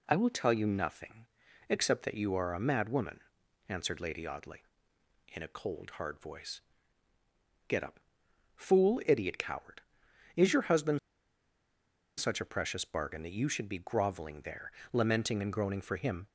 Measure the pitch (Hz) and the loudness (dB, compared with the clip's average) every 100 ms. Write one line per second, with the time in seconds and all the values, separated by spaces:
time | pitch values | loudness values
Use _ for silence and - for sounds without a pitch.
0 | - 160 240 - 123 113 107 98 82 - | 2 4 4 4 2 4 4 2 0 -4
1 | - 113 113 _ _ - - - - 123 | -18 -18 -20 _ _ -20 -4 0 2 2
2 | - 110 104 92 90 87 123 127 104 135 | 0 -2 0 2 0 0 0 0 0 -2
3 | 92 - _ _ _ _ - 92 - 85 | -2 -8 _ _ _ _ -8 -6 -4 -4
4 | 85 80 82 71 78 82 _ _ _ _ | -6 -6 -8 -8 -10 -18 _ _ _ _
5 | _ _ _ - 78 - 104 80 - - | _ _ _ -12 -10 -8 -8 -8 -12 -8
6 | 80 73 78 76 - - _ _ _ _ | -8 -6 -12 -12 -12 -14 _ _ _ _
7 | _ _ _ _ _ _ _ 107 71 - | _ _ _ _ _ _ _ -2 -2 -12
8 | _ _ _ _ _ - - 190 190 247 | _ _ _ _ _ -18 4 6 6 4
9 | - 127 92 - - 67 - - _ _ | 4 4 2 -4 -6 -6 -8 -20 _ _
10 | _ _ - - 185 277 - 165 151 147 | _ _ -8 4 6 6 4 4 4 0
11 | _ _ _ _ _ _ _ _ _ _ | _ _ _ _ _ _ _ _ _ _
12 | _ - - 101 - 101 80 95 - 80 | _ -4 -4 -4 -4 -4 -4 -6 -4 -4
13 | 73 78 82 98 139 - 104 95 90 117 | -4 -6 -8 -2 -2 -2 -4 -8 -2 2
14 | 101 90 78 73 82 78 - - - 120 | 2 -2 -10 -8 -10 -10 -12 -16 -2 2
15 | 110 113 113 107 101 104 101 98 - 92 | 4 2 0 0 0 0 0 -2 -4 -4
16 | 135 90 101 | -2 -4 -8